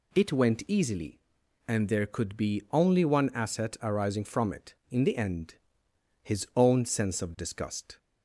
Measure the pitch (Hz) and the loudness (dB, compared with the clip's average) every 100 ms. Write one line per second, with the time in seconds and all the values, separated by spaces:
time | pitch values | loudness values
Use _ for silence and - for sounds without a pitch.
0 | _ 156 - 135 120 113 - 202 139 95 | _ 0 2 2 2 2 0 0 0 -2
1 | 71 - _ _ _ _ - 110 104 107 | -8 -14 _ _ _ _ -2 0 2 0
2 | 101 - 104 107 107 104 - 147 185 185 | 0 -2 -4 -2 -2 -2 -2 2 4 4
3 | 160 143 135 120 110 - 113 - 113 104 | 4 2 2 -2 -4 -4 -6 -4 -4 0
4 | 101 101 104 123 110 71 - _ _ 123 | 0 -2 -2 -2 -2 -2 -14 _ _ 0
5 | 143 226 101 87 80 - _ _ _ _ | 0 0 -2 -4 -8 -16 _ _ _ _
6 | _ _ - 101 - - 123 127 117 - | _ _ -4 -4 -2 4 4 4 0 -2
7 | 101 92 87 82 85 - 76 - - - | -2 -4 -8 -8 -10 -8 -10 -10 -16 -20
8 | _ _ | _ _